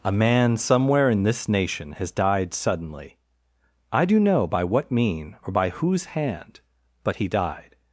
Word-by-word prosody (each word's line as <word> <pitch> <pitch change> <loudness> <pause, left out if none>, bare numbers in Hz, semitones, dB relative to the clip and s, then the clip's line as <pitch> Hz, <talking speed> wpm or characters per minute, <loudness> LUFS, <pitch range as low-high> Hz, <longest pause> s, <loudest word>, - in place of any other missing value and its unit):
"A 100 - -1
man 115 +3 +3
somewhere 135 +4 +3
in 105 -4 +1
this 115 +3 -1
nation 90 -7 -2
has 90 +3 -7
died 95 -1 0
suddenly. 80 -7 -5 0.7
I 175 - +3
do 215 +4 +4
know 200 -4 +3
by 90 - -1
what 125 +11 -1
mean 105 -11 -1
or - - -9
by 95 -2 +1
whose 175 - -1
hand, 140 - -6 0.4
but - - -2
he - - -2
died." - - -4
110 Hz, 165 wpm, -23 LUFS, 90-135 Hz, 0.7 s, do